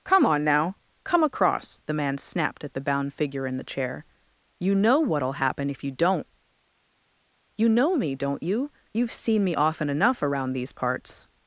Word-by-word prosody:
"Come 380 Hz, 0 st, +6 dB
on, 150 Hz, -1 st, +3 dB
now! 150 Hz, +5 st, +3 dB, 0.3 s
Come 350 Hz, -5 st, +3 dB
across!" 300 Hz, -4 st, 0 dB
the 155 Hz, -, -3 dB
man 140 Hz, -2 st, -1 dB
snapped 150 Hz, +2 st, -3 dB
at 145 Hz, -, -8 dB
the 135 Hz, -, -4 dB
bound 140 Hz, 0 st, -1 dB
figure 140 Hz, -2 st, -3 dB
in 130 Hz, 0 st, -3 dB
the -, -, -6 dB
chair. 135 Hz, +3 st, -5 dB, 0.5 s
"You 195 Hz, +2 st, +2 dB
know 225 Hz, +8 st, +5 dB
what'll 150 Hz, -, 0 dB
happen 140 Hz, 0 st, -1 dB
if 140 Hz, -1 st, -8 dB
you 140 Hz, -, -3 dB
don't! 170 Hz, +8 st, +1 dB, 1.3 s
You 225 Hz, +1 st, +3 dB
know 255 Hz, +11 st, +4 dB
me, 155 Hz, -, 0 dB
don't 140 Hz, +1 st, -3 dB
you? 220 Hz, -, -1 dB, 0.2 s
You've 230 Hz, +1 st, 0 dB
seen 220 Hz, -3 st, +1 dB
me 180 Hz, -3 st, +1 dB
often 155 Hz, -1 st, +1 dB
enough 210 Hz, -, +2 dB
around 135 Hz, -2 st, -1 dB
these 130 Hz, 0 st, -5 dB
parts." 125 Hz, 0 st, -4 dB
150 Hz, 185 wpm, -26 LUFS, 140-215 Hz, 1.3 s, Come